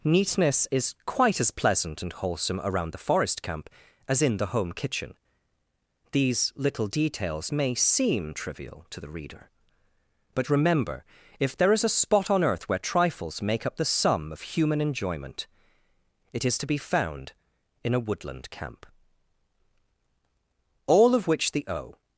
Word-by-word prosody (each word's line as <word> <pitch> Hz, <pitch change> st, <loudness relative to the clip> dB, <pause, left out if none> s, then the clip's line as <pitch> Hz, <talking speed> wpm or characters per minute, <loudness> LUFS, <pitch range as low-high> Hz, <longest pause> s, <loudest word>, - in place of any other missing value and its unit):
Neatness 170 Hz, -3 st, +3 dB
is 130 Hz, -2 st, 0 dB
quite 250 Hz, -7 st, +2 dB
as 120 Hz, -4 st, +3 dB
pleasant 80 Hz, -3 st, 0 dB
and 90 Hz, -, -7 dB
wholesome 90 Hz, +1 st, -3 dB
around 95 Hz, -4 st, -2 dB
the -, -, -14 dB
forest -, -, +1 dB
camp -, -, -8 dB, 0.4 s
as 135 Hz, +2 st, +2 dB
in 130 Hz, -9 st, +2 dB
the 105 Hz, -, -2 dB
home 90 Hz, -1 st, -2 dB
kitchen. -, -, -5 dB, 1.0 s
These 130 Hz, -5 st, +2 dB
little 135 Hz, -6 st, -2 dB
details 100 Hz, -, -3 dB
may 140 Hz, -4 st, 0 dB
seem 115 Hz, -, +3 dB
trivial -, -, -10 dB
to -, -, -11 dB
the 70 Hz, -, -13 dB
reader. 75 Hz, -3 st, -14 dB, 0.8 s
But 130 Hz, 0 st, -2 dB
remember, 145 Hz, -2 st, +1 dB, 0.3 s
if 135 Hz, -1 st, -1 dB
there 185 Hz, +2 st, +4 dB
is 220 Hz, 0 st, +4 dB
a 225 Hz, -, +2 dB
spot 205 Hz, -1 st, +3 dB
on 190 Hz, -3 st, +3 dB
earth 160 Hz, -, -1 dB
where 95 Hz, -2 st, -1 dB
trifles 95 Hz, -, -1 dB
make 110 Hz, +2 st, -2 dB
up -, -, -3 dB
the -, -, -2 dB
sum 80 Hz, 0 st, +2 dB
of 75 Hz, -, -12 dB
human 155 Hz, -2 st, 0 dB
enjoyment, 95 Hz, -, -4 dB, 0.8 s
it -, -, -4 dB
is 125 Hz, -2 st, +2 dB
to 145 Hz, -, -5 dB
be 150 Hz, 0 st, 0 dB
found 70 Hz, -, -3 dB, 0.5 s
in 120 Hz, -, -1 dB
a 125 Hz, -, +2 dB
woodland 100 Hz, -, -7 dB
camp. -, -, -12 dB, 2.0 s
All 230 Hz, +6 st, +8 dB
of 240 Hz, -8 st, +2 dB
which 160 Hz, -2 st, +2 dB
the 145 Hz, -, -4 dB
O. -, -, -8 dB
130 Hz, 155 wpm, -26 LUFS, -, 2.0 s, All